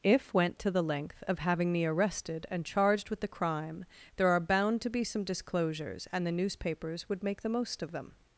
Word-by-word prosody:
If 240 Hz, +7 st, +5 dB
went 175 Hz, -2 st, +3 dB
to 200 Hz, -, +1 dB
the 185 Hz, -1 st, +2 dB
length 150 Hz, -2 st, -4 dB
of 185 Hz, -4 st, 0 dB
having 175 Hz, +1 st, +2 dB
me 170 Hz, -1 st, +2 dB
arrested 165 Hz, -1 st, 0 dB
and 180 Hz, -3 st, -3 dB
charged 205 Hz, +4 st, +3 dB
with 215 Hz, -, -4 dB
the 210 Hz, -, -3 dB
crime, 160 Hz, 0 st, -3 dB, 0.3 s
there 185 Hz, -1 st, +5 dB
are 175 Hz, 0 st, +6 dB
bound 195 Hz, +6 st, +3 dB
to 245 Hz, -, -2 dB
be 240 Hz, 0 st, 0 dB
some 210 Hz, -1 st, -2 dB
disclosures 165 Hz, -4 st, -3 dB
and 180 Hz, -1 st, -1 dB
the 170 Hz, -, 0 dB
newspapers 170 Hz, -2 st, -3 dB
would 200 Hz, -1 st, -3 dB
make 200 Hz, -1 st, -3 dB
the 225 Hz, -, -3 dB
most 240 Hz, +1 st, -2 dB
of -, -, -6 dB
them. -, -, -9 dB
180 Hz, 215 wpm, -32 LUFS, 165-200 Hz, 0.3 s, are